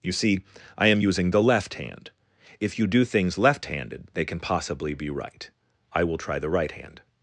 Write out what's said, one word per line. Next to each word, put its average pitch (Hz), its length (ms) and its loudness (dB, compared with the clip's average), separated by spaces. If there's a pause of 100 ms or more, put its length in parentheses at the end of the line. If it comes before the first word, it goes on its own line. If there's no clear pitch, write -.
You 90 100 -4
see, 98 300 0 (360)
I 104 100 4
am 104 140 6
using 92 320 2
the 104 120 4
left 117 320 2
hand; - 360 -14 (500)
if 104 180 -4
you 110 80 2
do 123 180 4
things 92 320 0
left 131 280 2
handed 62 480 -10
they 82 120 -2
can 85 140 -6
possibly 78 560 -4
be 73 140 -8
right. - 400 -10 (440)
I 85 100 2
will 82 140 0
try 76 220 -6
the 76 100 -4
right 82 220 0
hand." - 300 -18 (220)